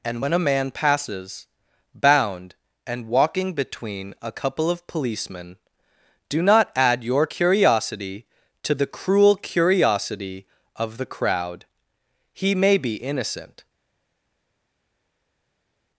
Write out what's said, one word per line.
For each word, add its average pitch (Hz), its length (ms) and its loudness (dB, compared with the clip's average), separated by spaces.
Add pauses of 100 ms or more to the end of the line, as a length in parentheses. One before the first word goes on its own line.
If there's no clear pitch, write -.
And 120 200 -6
when 143 120 -2
a 175 60 2
man 135 320 0
passes, 110 760 -2 (480)
bound, 107 600 2 (320)
and 120 220 -8
walking 160 440 0
between 104 720 -8
a 117 100 -8
couple 156 400 -2
of 175 160 -6
policemen, 95 680 -6 (720)
do 156 140 0
not 202 320 4
add 127 280 2
your 131 240 0
curiosity 113 1000 0 (360)
to - 120 -2
the 139 140 -2
cruel 202 480 4
curiosity 107 1120 0 (300)
of 113 220 -6
the 127 80 -4
crowd; 90 600 -4 (680)
he 196 240 0
may 196 200 4
be 123 200 -2
innocent. 117 680 -6 (2250)